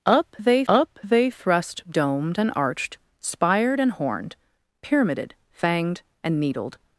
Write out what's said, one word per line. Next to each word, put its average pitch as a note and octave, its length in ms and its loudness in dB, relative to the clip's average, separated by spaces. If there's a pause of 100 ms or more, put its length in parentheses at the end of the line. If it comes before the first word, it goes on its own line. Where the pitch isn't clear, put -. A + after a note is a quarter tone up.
Up B3+ 340 2
they B3 260 2
up C4 380 2
they A#3 260 2
thrust - 600 -2
domed D3+ 500 -2
and G#3+ 160 0
arched, - 420 -4 (240)
spired A3 580 0
and C4 120 2
horned, A#2+ 440 -6 (460)
pyramided, F#3 540 0 (160)
fanged E3+ 500 -2 (220)
and D#3+ 180 0
needled. B2+ 380 -4 (200)